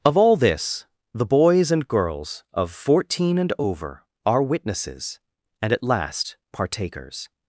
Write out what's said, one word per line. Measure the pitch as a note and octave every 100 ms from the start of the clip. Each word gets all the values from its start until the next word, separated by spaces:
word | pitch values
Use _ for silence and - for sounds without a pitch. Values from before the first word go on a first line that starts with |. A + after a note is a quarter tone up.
Of | D3 D#3+
all | A3+
this | G#3 A#2+ D#2 - - _ _ _
the | A2 A2+
boys | C3+ E3 F3+ D#3+
and | D#3+ D3
girls | A2 E2+ D2 D2 - _
of | F2+ F2
fourteen | - - D#3+ - - F3 F3
and | F3+ -
over | G#2 E2 D#2 - _ _
are | G#2 B2+
witnesses | C3+ E3 G#2+ F#2+ - C2+ - - _ _ _ _
and | A2
at | A#2
last | A#2+ A2+ D2 - - - _
partakers. | - F#2 - F2+ D2+ C2 - - _